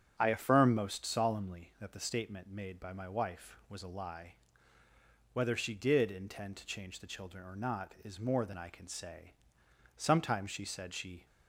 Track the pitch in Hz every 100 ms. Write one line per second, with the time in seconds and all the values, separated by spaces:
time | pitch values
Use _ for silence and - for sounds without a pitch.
0 | _ - 113 107 - 135 131 110 98 -
1 | - - 113 107 95 87 82 _ 101 95
2 | - 120 110 98 95 98 98 92 92 95
3 | 92 104 104 87 - - - 98 92 92
4 | 92 82 87 - _ _ _ - _ -
5 | _ _ _ 123 120 117 - 104 123 147
6 | 107 92 98 - 101 95 - - 92 -
7 | - - 95 92 92 98 123 107 92 -
8 | 107 95 120 131 107 95 85 - 90 -
9 | 90 82 85 _ _ _ _ _ - -
10 | - 160 143 107 95 - 98 - 92 -
11 | 95 90 - _